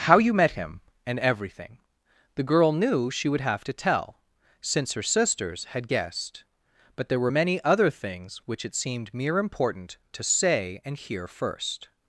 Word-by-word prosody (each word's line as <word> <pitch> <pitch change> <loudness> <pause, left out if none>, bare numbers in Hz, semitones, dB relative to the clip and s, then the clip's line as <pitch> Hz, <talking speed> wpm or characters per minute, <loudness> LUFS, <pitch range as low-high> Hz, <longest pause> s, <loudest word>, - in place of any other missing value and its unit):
"How 170 +2 +10
you 230 +3 +5
met 175 -6 +5
him, 85 +1 -9 0.3
and 125 0 -3
everything." 105 -7 -2 0.6
The 140 - -2
girl 160 +3 +5
knew 155 - +1
she 150 - -1
would 145 -1 0
have 135 - -2
to - - -5
tell, - - -1 0.4
since 145 -5 0
her 110 - -5
sisters 100 - +1
had 125 -2 -7
guessed, - - -3 0.5
but - - -6
there 130 - +1
were 125 0 +1
many 165 +6 +2
other 210 -8 +5
things 95 -5 -10
which 115 -1 -7
it - - -9
seemed 120 -4 -4
mere 150 +9 -1
important 125 - -3
to - - -10
say 90 +1 +3
and 140 +1 -7
hear 90 -10 -8
first. - - -6
130 Hz, 175 wpm, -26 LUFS, 105-160 Hz, 0.6 s, How